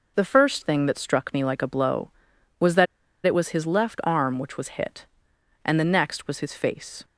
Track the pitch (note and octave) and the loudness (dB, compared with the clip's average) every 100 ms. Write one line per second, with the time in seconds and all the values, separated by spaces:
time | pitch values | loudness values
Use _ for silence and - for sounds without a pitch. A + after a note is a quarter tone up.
0 | _ - F#3+ C4+ C#4 - - D3 C#3+ - | _ -2 4 4 4 0 -2 0 2 -2
1 | - C3 - C#3 C3+ C3+ C#3 C3+ C3 C3 | 0 -2 0 -2 -2 -2 -4 0 0 -2
2 | - _ _ _ _ _ F3 F3 F3+ _ | -6 _ _ _ _ _ 2 4 2 _
3 | _ _ F#3 F3 E3 E3 D#3+ F#3+ A3+ - | _ _ 0 2 0 -4 0 0 0 -2
4 | E3 D#3+ C3 B2+ C3 - C#3 - - - | 0 2 0 -2 -6 -10 -10 -6 -8 -8
5 | - _ _ _ _ _ - D#3+ E3 F#3 | -20 _ _ _ _ _ -2 0 2 2
6 | - - - C#3+ D3 - - - - - | 0 -6 -10 -8 -8 -4 -4 -4 -14 -18
7 | - | -20